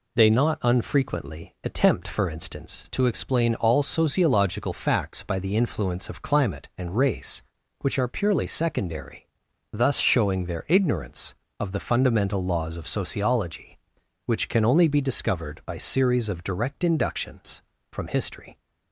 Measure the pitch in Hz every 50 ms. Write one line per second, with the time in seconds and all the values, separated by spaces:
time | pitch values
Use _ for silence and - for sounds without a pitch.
0 | _ _ _ 123 110 110 110 117 143 160 - - - 120 123 123 110 - - 143
1 | 135 - - 87 82 78 80 80 82 - _ _ - - - - - 190 127 87
2 | - - - - 98 82 78 80 - - - - - - - - - - - -
3 | 127 123 113 - - - 135 123 120 117 113 - - 113 120 143 139 - - -
4 | 165 151 - 185 180 151 120 101 101 92 - 107 - 92 85 - - 147 127 98
5 | 80 - - - - - 95 95 92 95 101 110 120 - - - 101 92 90 90
6 | - - 95 - - - 147 147 139 104 80 - - - _ - 92 85 90 113
7 | 139 135 92 69 - - - - _ _ _ _ _ _ _ _ - 139 - -
8 | 127 120 - - 202 208 202 135 95 - - - 180 165 - 131 101 85 80 73
9 | 67 69 - - _ _ _ _ _ _ _ _ _ _ - 104 120 139 139 -
10 | - - - 127 107 101 95 92 90 87 85 85 - - 165 202 196 156 101 80
11 | - - - - - - - _ _ _ _ _ 107 95 95 95 - - 120 117
12 | 131 127 117 107 101 98 101 98 90 92 87 82 80 80 82 82 82 - - 107
13 | 92 - - 101 101 113 127 117 92 85 - - - - - _ _ _ _ _
14 | _ _ _ _ _ - 113 - - - - 113 107 113 135 165 175 156 139 147
15 | 135 135 - - - - 95 82 82 73 73 - - - 87 85 - - - 135
16 | 131 123 123 123 113 104 92 82 - - 92 90 117 139 - _ - 170 165 147
17 | 120 - - - - - 78 - _ - - - _ _ _ _ _ _ - -
18 | 85 82 - 87 - - - - - - - _ _ _ _ _ _ _